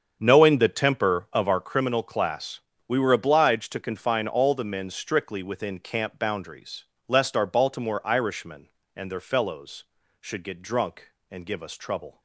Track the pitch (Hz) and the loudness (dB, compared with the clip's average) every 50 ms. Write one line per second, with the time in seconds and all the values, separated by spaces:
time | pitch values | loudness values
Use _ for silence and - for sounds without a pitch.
0 | _ _ _ _ 110 117 131 151 156 156 151 123 117 104 - - 135 143 135 - | _ _ _ _ 4 8 10 10 10 8 8 6 4 2 2 2 0 0 2 2
1 | 104 95 90 87 - _ - 120 98 95 95 92 - - - 135 131 127 120 117 | 2 2 2 0 -4 _ -2 -2 0 2 0 0 -2 -4 -4 -2 -2 0 -2 -4
2 | 110 - - 110 95 82 78 76 - - - - _ _ _ _ _ - 120 135 | -6 -4 -4 -2 -2 -2 -4 -8 -12 -14 -16 -18 _ _ _ _ _ -4 -2 0
3 | 131 131 127 110 98 139 147 160 156 135 117 113 - - - 113 - 127 113 - | 4 4 4 4 4 4 4 4 6 4 2 0 -4 -10 -10 -8 -6 -8 -8 -4
4 | - 120 113 110 107 110 - 123 135 139 139 127 117 104 101 95 95 92 90 - | -2 -2 -2 0 -2 -2 0 0 2 2 0 -2 -4 -6 -6 -6 -6 -8 -10 -12
5 | - - 156 147 - - 107 98 90 95 98 - 110 101 98 87 - - - 113 | -6 -2 -2 -2 -2 -2 -10 -8 -6 -8 -8 -6 -6 -8 -8 -10 -10 -6 -4 -4
6 | 110 104 _ _ 113 107 107 101 87 85 73 62 - - - - _ _ _ _ | -4 -6 _ _ -4 -4 -4 -6 -8 -12 -16 -18 -18 -18 -18 -18 _ _ _ _
7 | _ - 120 135 131 - - 120 104 92 - 117 131 135 - 127 120 110 107 101 | _ 0 2 2 2 2 0 -2 -2 2 2 0 0 0 -2 -6 -6 -4 -4 -4
8 | - 104 113 127 120 104 - - - 87 78 71 - _ _ _ _ _ _ 92 | -2 -2 0 0 0 -2 -6 -8 -14 -16 -18 -18 -20 _ _ _ _ _ _ -14
9 | 95 92 92 90 - - 131 131 110 95 80 71 71 - - - - _ _ _ | -10 -10 -10 -10 -6 -2 -2 -2 -2 -2 -6 -10 -14 -18 -20 -20 -20 _ _ _
10 | _ _ _ _ - - 113 98 82 95 92 85 90 - 117 123 107 87 _ - | _ _ _ _ -14 -12 -12 -10 -10 -12 -14 -12 -10 -4 -2 -2 -2 -4 _ -16
11 | - _ _ _ _ _ 98 90 87 95 101 85 82 78 - - - - 101 87 | -20 _ _ _ _ _ -14 -14 -8 -8 -8 -8 -8 -14 -14 -14 -8 -8 -6 -6
12 | 78 71 _ _ | -8 -14 _ _